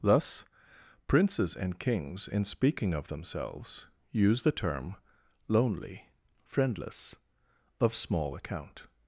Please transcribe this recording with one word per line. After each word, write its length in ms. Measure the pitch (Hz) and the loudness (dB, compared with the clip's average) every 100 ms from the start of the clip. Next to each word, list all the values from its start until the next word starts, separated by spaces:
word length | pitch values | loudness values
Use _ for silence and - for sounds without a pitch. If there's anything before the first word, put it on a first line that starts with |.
Thus, 440 | 101 123 - - - _ _ - - _ - | 6 4 4 -8 -12 _ _ -20 -20 _ 2
princes 480 | 143 196 - 87 | 4 4 2 -2
and 240 | - 92 90 | 0 -4 -2
kings 480 | - 110 71 92 - | -2 -2 -4 -8 -4
in 180 | 104 | -2
speaking 480 | 101 - 131 165 98 | -2 2 0 2 -2
of 160 | 78 - | -2 -4
themselves 800 | 76 82 80 58 - - - - _ _ | -10 -8 -6 -6 -8 -12 -12 -14 _ _
use 300 | 113 101 120 | 4 4 6
the 100 | 156 | 2
term 440 | - 90 69 73 98 _ _ _ _ - | 0 -2 -2 -6 -10 _ _ _ _ 0
"lonely," 640 | 110 127 90 - 92 - _ _ _ | 2 2 -2 -8 -14 -18 _ _ _
"friendless," 720 | _ - 135 95 - - - - _ _ _ _ _ _ | _ 0 0 -2 -6 -8 -10 -12 _ _ _ _ _ _
"of 140 | 117 | 0
small 420 | - - 87 73 | 0 -2 0 0
account." 540 | 69 - 87 71 - - _ | -6 -8 -8 -8 -18 -20 _